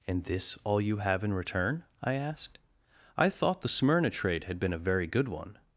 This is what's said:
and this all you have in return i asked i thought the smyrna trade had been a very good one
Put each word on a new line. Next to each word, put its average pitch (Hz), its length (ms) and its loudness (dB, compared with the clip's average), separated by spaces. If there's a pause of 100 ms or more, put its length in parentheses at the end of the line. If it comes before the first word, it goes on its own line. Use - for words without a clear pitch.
and 90 160 -2
this 90 400 -2
all 104 180 2
you 104 160 0
have 98 260 0
in 104 80 0
return 95 520 -2 (200)
i 127 120 0
asked 147 420 -8 (600)
i 175 120 4
thought 185 320 0
the - 80 -2
smyrna 147 440 4
trade 85 340 0
had 90 120 -4
been 92 140 0
a 82 60 -2
very 90 300 0
good 123 220 0
one 85 300 -10 (200)